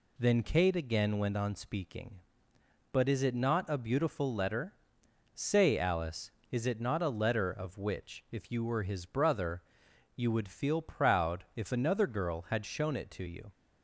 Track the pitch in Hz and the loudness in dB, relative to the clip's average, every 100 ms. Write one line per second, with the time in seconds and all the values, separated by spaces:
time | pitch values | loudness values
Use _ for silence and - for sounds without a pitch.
0 | _ - 120 117 110 160 185 180 131 110 | _ 0 2 2 2 2 4 0 -2 0
1 | 104 104 101 101 101 101 - 101 90 - | 2 0 0 0 -2 -4 -6 -8 -8 -12
2 | 85 95 _ _ _ _ _ _ _ 131 | -12 -16 _ _ _ _ _ _ _ 2
3 | 127 135 135 120 131 165 - 143 113 131 | 2 2 2 2 2 2 0 -4 0 2
4 | 160 - 139 110 95 110 175 _ _ _ | 2 0 -2 2 0 0 -4 _ _ _
5 | _ _ _ - - 208 180 95 90 85 | _ _ _ -10 2 6 6 4 2 0
6 | 82 - - _ _ 123 120 110 120 156 | -2 -6 -14 _ _ -2 -2 -2 -2 0
7 | 165 110 110 117 92 - 92 101 101 90 | -2 0 2 2 0 -2 -8 -4 -2 -2
8 | - - _ 110 - 120 117 117 98 95 | -6 -18 _ -10 -6 -4 -2 -2 -2 -4
9 | 87 135 156 113 87 85 _ _ _ _ | -4 0 2 2 -2 -4 _ _ _ _
10 | _ - 120 113 104 - 139 160 156 - | _ -4 0 0 -4 -4 -2 -2 -4 2
11 | 135 95 82 90 - - 101 120 139 196 | 4 4 2 -2 -8 -10 -4 0 0 0
12 | 180 104 87 82 - 110 104 - 156 123 | 0 0 -2 -4 -4 -6 -4 -4 -2 -2
13 | - - 87 85 90 - _ _ | -6 -8 -8 -8 -14 -20 _ _